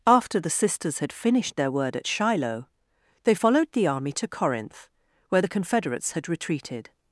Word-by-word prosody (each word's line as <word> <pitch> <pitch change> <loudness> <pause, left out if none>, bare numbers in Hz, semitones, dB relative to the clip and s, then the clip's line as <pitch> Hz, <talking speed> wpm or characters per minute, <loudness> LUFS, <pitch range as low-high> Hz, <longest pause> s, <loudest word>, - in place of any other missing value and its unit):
After 235 -3 +6
the 170 - -4
Sisters 170 -3 0
had 145 - -4
finished 240 0 +1
their 140 -3 0
word 135 -2 -2
at 125 - -5
Shiloh 130 - 0 0.6
they 225 -2 +5
followed 285 +9 +3
the 230 -7 +2
army 140 -2 -1
to 225 - -3
Corinth, 115 - -4 0.4
where 185 -1 +4
the 195 - +2
Confederates 190 - -1
had 165 +1 -6
retreated. 145 - -5
170 Hz, 170 wpm, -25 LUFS, 135-225 Hz, 0.6 s, After